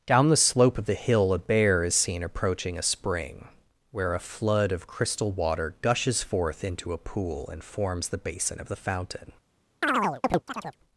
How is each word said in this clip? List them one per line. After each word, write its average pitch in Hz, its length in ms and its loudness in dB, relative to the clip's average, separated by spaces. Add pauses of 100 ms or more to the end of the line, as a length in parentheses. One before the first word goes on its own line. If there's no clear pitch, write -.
Down 135 220 6
the 156 80 6
slope 127 420 4
of 107 60 -8
the 101 100 0
hill 104 360 4
a 92 80 2
bear 101 440 4
is 87 100 0
seen 87 300 0
approaching 90 540 -4
a 78 60 -6
spring - 680 -4 (420)
where 92 240 -2
a 92 40 -4
flood 104 520 0
of - 160 -4
crystal - 440 -2
water 80 500 -2
gushes 120 420 0
forth 85 400 -4
into 90 300 -6
a 82 40 -6
pool 82 540 -6
and 90 120 -12
forms 90 460 -4
the - 80 -6
basin - 420 -6
of - 80 -12
the 101 80 -4
fountain. - 560 -6 (1700)